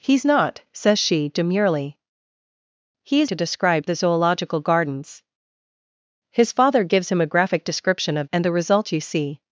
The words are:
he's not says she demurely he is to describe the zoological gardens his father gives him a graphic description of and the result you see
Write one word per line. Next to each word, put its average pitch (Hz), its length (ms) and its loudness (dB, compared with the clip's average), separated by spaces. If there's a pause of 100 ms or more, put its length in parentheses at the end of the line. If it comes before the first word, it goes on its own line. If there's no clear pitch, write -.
he's 262 220 0
not 277 360 0 (120)
says 208 240 0
she 151 320 -2
demurely 170 640 0 (1080)
he 285 180 0
is 294 100 0
to 185 80 -4
describe 170 500 -2
the 175 100 -2
zoological 170 640 0
gardens 147 640 -2 (1080)
his 233 200 2
father 262 320 2
gives 185 280 0
him 175 100 2
a 160 60 2
graphic 175 360 0
description 170 540 -2
of 143 160 -4
and 175 100 0
the 175 100 0
result 196 400 0
you 156 80 -2
see 147 420 -6 (140)